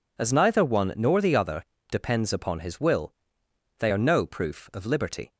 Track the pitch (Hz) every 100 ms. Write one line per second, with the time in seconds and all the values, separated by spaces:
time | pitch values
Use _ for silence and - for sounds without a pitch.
0 | _ - 117 135 202 226 156 107 95 -
1 | 123 190 196 127 85 78 - _ _ 107
2 | - 117 107 95 - 82 87 - 160 107
3 | 76 _ _ _ _ _ _ _ 113 101
4 | 127 165 82 - 82 - - - 98 143
5 | 98 - -